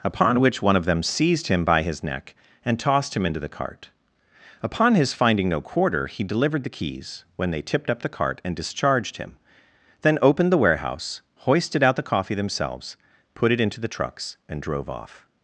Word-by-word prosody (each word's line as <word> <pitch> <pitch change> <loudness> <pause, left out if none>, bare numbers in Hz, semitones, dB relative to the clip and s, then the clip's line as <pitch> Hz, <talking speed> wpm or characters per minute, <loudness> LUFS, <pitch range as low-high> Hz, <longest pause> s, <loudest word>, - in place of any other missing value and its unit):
Upon 125 +2 +3
which 130 -2 +3
one 100 -1 +4
of 90 -3 +2
them 85 -2 +1
seized 160 - +1
him 90 -3 +2
by 85 -1 +4
his 80 -3 -6
neck, 70 -5 -7 0.3
and 120 -1 0
tossed 140 +1 +1
him 100 - 0
into 80 -2 -2
the 75 -1 -8
cart. - - -10 0.7
Upon 230 +1 +3
his 140 -9 +3
finding 110 -6 +3
no 80 -4 -1
quarter, 70 0 0
he 110 - -6
delivered 130 +9 0
the - - -6
keys, 70 -7 -9
when 90 0 -2
they 75 -2 -4
tipped - - -3
up - - -1
the - - -4
cart - - -3
and 90 -1 -5
discharged 130 - 0
him; - - -12 0.6
then 155 0 +4
opened 175 +7 +5
the 180 - +5
warehouse, 70 -6 0 0.2
hoisted 170 -3 +2
out 130 0 +5
the - - -2
coffee 95 +3 -2
themselves, 75 -11 -4 0.4
put 115 0 +2
it 120 - +2
into 105 -4 0
the - - -4
trucks, - - -7
and 75 -2 -8
drove 70 -3 -5
off. - - -12
100 Hz, 200 wpm, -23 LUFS, -, 0.7 s, opened